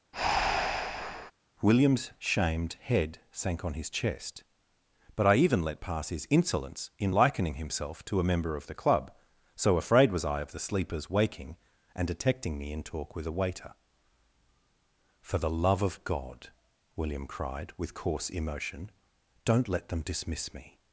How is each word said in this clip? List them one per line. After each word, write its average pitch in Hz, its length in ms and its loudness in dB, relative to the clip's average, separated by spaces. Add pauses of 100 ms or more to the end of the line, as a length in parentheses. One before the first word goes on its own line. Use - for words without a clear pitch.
(1600)
William's 123 600 4
shamed 82 600 0
head 82 380 0 (140)
sank - 320 -4
on 80 100 -4
his 76 160 -8
chest, - 540 -6 (720)
but 104 100 2
I 101 100 8
even 123 280 4
let 78 160 -4
pass 80 300 -6
his 82 200 -6
insolence 85 720 0
in 98 120 2
likening 98 440 4
himself 76 520 -6
to 98 140 0
a 90 100 2
member 82 280 0
of 71 100 -10
the 82 60 -12
club, 95 360 2 (460)
so 95 220 4
afraid 117 340 6
was 82 140 -2
I 73 160 -2
of 73 100 -10
the - 80 -12
sleepers 87 500 -4
waking 95 480 -2 (380)
and 90 140 -2
detecting 87 500 -2
me 73 140 -6
in 78 100 -6
talk 76 320 -8
with 82 140 -6
a 78 40 -4
waiter. 92 440 -4 (1500)
"For - 160 -4
the 80 120 0
love 92 320 2
of 95 220 -2
God," 65 460 -6 (460)
William 71 320 -4
cried, 71 500 -8
with 87 160 -6
coarse - 360 -4
emotion, 78 600 -6 (540)
"don't 120 240 2
let 87 220 -2
them 85 120 -2
dismiss - 500 -6
me!" - 280 -16 (120)